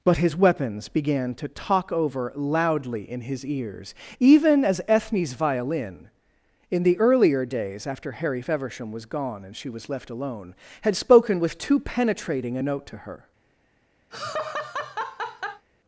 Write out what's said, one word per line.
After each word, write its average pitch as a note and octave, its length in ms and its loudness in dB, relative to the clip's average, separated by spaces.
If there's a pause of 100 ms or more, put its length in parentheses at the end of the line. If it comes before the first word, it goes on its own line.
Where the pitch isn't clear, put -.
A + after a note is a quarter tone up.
But F3 140 4
his D#3 180 0
weapons C#3+ 540 2
began C3+ 460 -2
to D3 120 -10
talk - 440 -2
over C#3 440 -2
loudly C#3+ 720 -2
in B2 120 -8
his C3 240 -8
ears, A2+ 480 -8 (260)
even C#4+ 460 8
as F#3+ 220 0
Ethne's G#3+ 460 2
violin, B2 760 -4 (640)
in F3 120 0
the F3+ 160 4
earlier G#3 460 6
days G#2+ 400 -6
after C3+ 280 -8
Harry C3 280 -4
Feversham B2+ 520 -4
was A2+ 140 -10
gone B2 380 -6
and G2 140 -16
she - 120 -10
was A2+ 200 -10
left C3+ 200 -8
alone, A#2 460 -8 (260)
had G#3 140 2
spoken A3+ 440 6
with E3 180 -2
too C#4+ 220 0
penetrating D#3 800 -4
a C3 60 -2
note C#3+ 260 -4
to A2 120 -16
her. - 280 -14 (2500)